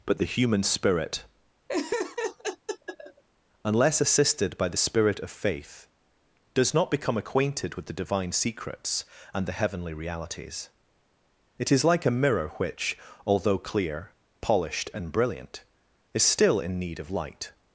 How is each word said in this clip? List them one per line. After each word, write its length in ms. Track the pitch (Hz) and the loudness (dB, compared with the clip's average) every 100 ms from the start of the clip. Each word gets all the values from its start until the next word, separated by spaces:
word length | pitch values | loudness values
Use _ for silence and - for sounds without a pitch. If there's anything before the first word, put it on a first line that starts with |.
But 120 | - 101 | -2 0
the 80 | |
human 380 | 90 - 123 101 | 0 2 4 4
spirit, 600 | 98 - 107 87 76 - - _ _ _ _ 339 - 480 - - 453 - - 370 - - - - - _ _ _ _ _ | 2 2 2 2 0 -6 -10 _ _ _ _ -4 -2 -4 -4 -4 -6 -6 -8 -8 -10 -10 -12 -16 -20 _ _ _ _ _
unless 380 | 107 110 143 147 | 0 4 4 4
assisted 560 | 139 - 147 - 92 - | 2 4 2 2 -2 0
by 100 | 90 | -2
the 100 | 82 | 0
spirit 440 | - 113 107 98 | 0 4 2 2
of 120 | - | -8
faith, 580 | - 104 76 - - - _ _ _ _ _ _ | -4 -2 -2 -10 -20 -20 _ _ _ _ _ _
does 200 | - 127 | 2 4
not 160 | 151 180 | 2 2
become 280 | 143 - 113 | 0 0 -2
acquainted 560 | - 131 139 139 87 | 0 0 0 -2 -6
with 120 | - - | -8 -8
the 140 | 85 | -8
divine 320 | 90 98 92 | -2 -2 -2
secrets 720 | - 117 107 - - - - - - - | -2 -4 -4 -10 -8 -6 -6 -8 -20 -8
and 120 | 98 87 | -4 -4
the 60 | |
heavenly 420 | 87 104 95 85 | 0 -2 -2 -6
realities. 760 | 78 82 85 82 - 67 - - _ _ _ _ _ _ _ _ - | -6 -6 -6 -8 -10 -12 -12 -14 _ _ _ _ _ _ _ _ -6
It 140 | 127 | 4
is 120 | 135 | 6
like 220 | 156 170 135 | 6 4 2
a 40 | |
mirror 400 | 120 139 104 78 - | 2 2 2 0 -4
which, 420 | 87 - - - - - - | -4 -4 -6 -6 -16 -8 0
although 320 | 101 104 98 | 2 4 0
clear, 560 | - 110 85 76 95 _ _ _ | 0 -2 0 -4 -10 _ _ _
polished, 480 | - 104 78 - - | 0 0 0 -6 -8
and 180 | 110 82 | -8 -4
brilliant, 520 | 104 123 71 64 - _ _ _ _ _ | 0 0 -2 -12 -18 _ _ _ _ _
is 100 | 107 | 0
still 360 | - - 208 107 | 0 4 4 4
in 180 | 73 90 | 0 -4
need 220 | 87 82 | -4 -6
of 100 | 78 | -6
light. 420 | 95 73 - - _ _ | -4 -4 -10 -16 _ _